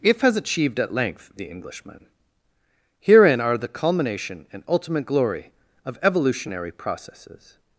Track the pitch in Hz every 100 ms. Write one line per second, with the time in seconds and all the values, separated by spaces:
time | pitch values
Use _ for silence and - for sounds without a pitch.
0 | - 226 269 214 - - 143 113 113 120
1 | 113 82 - - 92 87 - - - -
2 | _ _ _ _ _ _ _ _ _ _
3 | - 220 190 120 117 120 117 - 160 180
4 | 131 101 - 87 - 101 - 170 - 160
5 | 123 139 120 82 - _ _ _ 135 120
6 | 190 180 135 120 - 92 85 - 107 85
7 | - - - - - _ _